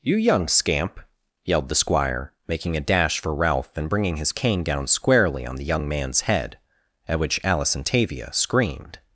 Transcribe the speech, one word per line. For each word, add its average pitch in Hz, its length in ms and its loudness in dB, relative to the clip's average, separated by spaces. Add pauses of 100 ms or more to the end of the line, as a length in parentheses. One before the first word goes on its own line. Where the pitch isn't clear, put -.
"You 156 120 2
young 202 320 2
scamp!" - 520 0 (460)
yelled 78 240 2
the - 60 -2
squire, 67 580 0 (140)
making 82 280 -2
a 76 60 0
dash 85 380 2
for 78 160 -2
Ralph 71 420 0
and 76 100 -4
bringing 95 300 0
his 76 140 -4
cane 101 320 0
down 71 240 -2
squarely 87 580 2
on 62 120 -8
the 69 80 -8
young 78 220 0
man's 71 340 -2
head, 80 360 -2 (500)
at 82 120 0
which 78 240 -2
Alice 80 320 0
and 69 100 -8
Tavia 104 480 0
screamed. - 640 -2 (180)